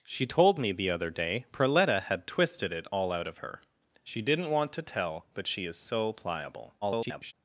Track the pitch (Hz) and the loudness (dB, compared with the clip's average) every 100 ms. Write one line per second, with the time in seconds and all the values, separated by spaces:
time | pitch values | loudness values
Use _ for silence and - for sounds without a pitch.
0 | - - 127 - 190 170 113 92 92 87 | -10 -4 0 6 6 6 0 2 0 2
1 | 85 80 85 110 - - 135 151 185 98 | 0 -2 -2 -2 -6 0 4 6 4 2
2 | - 92 - - 175 - 95 82 82 98 | 0 -2 0 0 0 0 -4 -4 -4 -2
3 | 92 87 85 78 - - _ _ _ _ | 0 0 -4 -8 -12 -12 _ _ _ _
4 | - 117 110 160 170 151 147 - - 110 | -8 -4 0 2 2 0 0 -4 -6 -2
5 | 87 80 _ - 92 - 87 82 - 113 | -2 -4 _ -8 -4 -4 -4 -6 -4 -2
6 | 110 107 95 82 71 - 55 _ 101 117 | -2 -4 -4 -4 -6 -12 -16 _ -2 -2
7 | 117 - - - | -2 -8 -14 -16